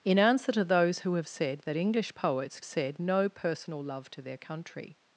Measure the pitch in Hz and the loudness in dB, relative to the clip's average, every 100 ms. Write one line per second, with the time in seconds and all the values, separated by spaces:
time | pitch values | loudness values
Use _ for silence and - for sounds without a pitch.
0 | 196 196 214 254 - 226 180 180 175 175 | 4 6 6 4 2 0 4 4 4 2
1 | 190 175 156 - 147 143 - 151 196 226 | 0 -2 -2 -4 -4 -2 -4 -2 0 0
2 | - - 175 131 135 - - - 135 147 | -2 -2 0 0 -4 -10 -6 -2 -2 -4
3 | 175 190 196 - 175 156 - 151 143 135 | 0 0 0 -2 -4 -4 -6 -8 -6 -8
4 | 131 - 131 131 - 156 175 - 110 - | -10 -14 -12 -12 -10 -10 -10 -14 -14 -18
5 | _ | _